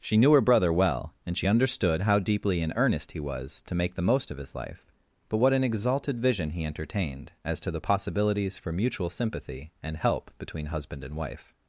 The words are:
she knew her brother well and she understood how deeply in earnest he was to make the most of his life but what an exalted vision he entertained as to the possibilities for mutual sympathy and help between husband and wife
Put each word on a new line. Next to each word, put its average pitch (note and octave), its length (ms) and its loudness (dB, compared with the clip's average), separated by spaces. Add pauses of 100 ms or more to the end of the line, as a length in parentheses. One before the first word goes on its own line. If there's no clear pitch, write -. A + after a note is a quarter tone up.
she - 140 2
knew C3 160 8
her C#3 80 6
brother G#2 320 4
well E2+ 400 2 (120)
and F2+ 120 -4
she F#2 100 0
understood G2 560 2
how G#2 180 2
deeply G2 420 0
in D#2+ 140 0
earnest A2+ 360 0
he D#2+ 80 -6
was C2+ 440 -6
to F2+ 120 -4
make F2 200 0
the F2+ 60 -4
most A#2+ 300 0
of C2+ 60 -8
his C#2 180 -10
life C2 300 -10 (420)
but A2 100 -2
what C3 140 4
an C3 120 2
exalted B2 560 0
vision G2 320 0
he E2 140 -2
entertained D2+ 680 -4 (100)
as E2 160 -2
to - 100 -4
the D#2+ 120 -4
possibilities G2+ 760 0
for - 160 -8
mutual F#2 380 -2
sympathy D2 640 -6 (120)
and D#2 140 -6
help F2 400 0
between - 300 -6
husband D2 360 -6
and C#2+ 120 -8
wife D2+ 380 -8 (140)